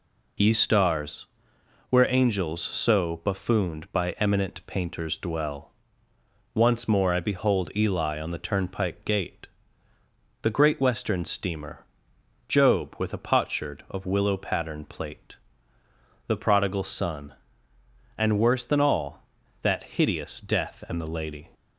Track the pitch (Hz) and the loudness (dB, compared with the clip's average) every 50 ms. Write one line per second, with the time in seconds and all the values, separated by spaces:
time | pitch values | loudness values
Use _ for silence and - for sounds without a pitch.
0 | _ _ _ _ _ _ _ - 101 107 113 - - - 113 104 95 87 80 76 | _ _ _ _ _ _ _ 2 4 4 4 2 2 4 4 4 4 4 2 0
1 | 76 73 - - - _ _ _ _ _ _ _ _ _ _ _ _ _ - 123 | -4 -6 -10 -14 -16 _ _ _ _ _ _ _ _ _ _ _ _ _ 4 4
2 | 123 - 123 131 131 123 101 98 87 78 80 87 - - - - - - 110 98 | 4 4 4 2 2 2 2 0 -2 -2 -2 -6 -6 -6 -6 -2 2 4 4 4
3 | 87 85 82 - _ 101 95 - - - 117 110 98 87 78 78 78 - - 90 | 4 0 -4 -2 _ -4 -4 -2 -2 0 2 2 2 0 -2 -6 -10 -4 -2 -2
4 | 87 90 - - 107 101 101 98 98 92 - - _ - - 95 90 85 - - | -2 -2 -2 -2 0 2 2 0 0 -2 -6 -14 _ -6 -4 -4 -4 -2 -4 -6
5 | 82 80 - - - 87 82 80 78 73 71 71 - _ _ _ _ _ _ _ | -4 -6 -6 -6 -4 -4 -2 -2 -2 -4 -4 -6 -12 _ _ _ _ _ _ _
6 | _ _ _ _ _ _ _ _ _ _ _ 110 113 120 120 113 - - 107 98 | _ _ _ _ _ _ _ _ _ _ _ 4 4 4 4 2 0 2 2 4
7 | 95 90 87 90 85 107 95 90 - 107 98 95 90 - - 104 107 104 95 85 | 4 2 2 0 0 -2 -4 0 0 2 2 2 0 -2 -2 0 0 2 2 0
8 | 78 76 76 76 78 82 85 85 - - 98 98 95 90 - - 95 87 - - | 0 -2 -2 -4 -4 -6 -6 -6 -4 -2 -2 0 -2 -2 -2 -2 -4 -4 -4 -6
9 | - - 104 104 87 - - _ - - _ _ _ _ _ _ _ _ _ _ | -4 -2 -2 -2 -2 -6 -10 _ -20 -20 _ _ _ _ _ _ _ _ _ _
10 | _ _ _ _ _ _ _ _ - 117 107 - 147 156 - - 131 127 113 - | _ _ _ _ _ _ _ _ -2 -2 2 4 2 2 4 2 0 0 0 0
11 | - - 98 90 82 - - - - 92 82 78 73 76 - - - _ _ _ | -2 -2 -2 0 0 -4 -4 -4 -4 -4 -4 -4 -8 -10 -12 -14 -18 _ _ _
12 | _ _ _ _ _ _ _ _ _ - - 143 139 131 110 87 76 - - - | _ _ _ _ _ _ _ _ _ 0 2 6 6 6 6 4 0 -6 -6 -6
13 | 92 90 - - - - 131 127 98 - - - - 73 71 - - - - 95 | -6 -4 -4 -10 -2 2 2 2 2 -2 -6 -6 -6 -8 -10 -12 -12 -8 -8 -6
14 | 92 92 95 101 101 101 98 95 - - 92 85 80 80 76 76 78 - - - | -2 0 2 2 4 2 0 0 -2 -4 -2 -2 -2 -4 -8 -8 -10 -12 -10 -10
15 | 80 76 76 - _ _ - _ _ _ _ _ _ _ _ _ _ _ _ _ | -10 -10 -10 -14 _ _ -20 _ _ _ _ _ _ _ _ _ _ _ _ _
16 | _ _ _ _ _ - 110 - - 113 104 101 101 98 95 98 92 - - - | _ _ _ _ _ -4 -4 -2 2 4 4 4 4 2 0 -2 -4 -2 -2 -2
17 | 98 87 80 73 73 73 - _ _ _ _ _ _ _ _ _ _ _ _ _ | -2 -2 -2 -6 -10 -14 -16 _ _ _ _ _ _ _ _ _ _ _ _ _
18 | _ _ _ - 110 110 107 101 113 120 127 123 - - 147 143 143 147 113 82 | _ _ _ -2 0 0 2 4 4 2 2 0 0 -2 0 2 4 2 2 0
19 | 73 73 82 - _ _ _ _ _ _ _ _ - 104 95 90 - - - - | -2 -6 -10 -14 _ _ _ _ _ _ _ _ -2 -2 -2 -2 -6 -10 -2 0
20 | - 120 90 78 73 - - - - - 110 92 78 - - - - - 87 85 | 0 0 0 -4 -6 -8 -10 -12 -4 -2 -2 -2 -2 -4 -10 -16 -10 -6 -6 -4
21 | 80 80 82 82 80 78 73 73 76 - - _ _ _ _ | -4 -4 -4 -4 -4 -6 -8 -10 -14 -18 -20 _ _ _ _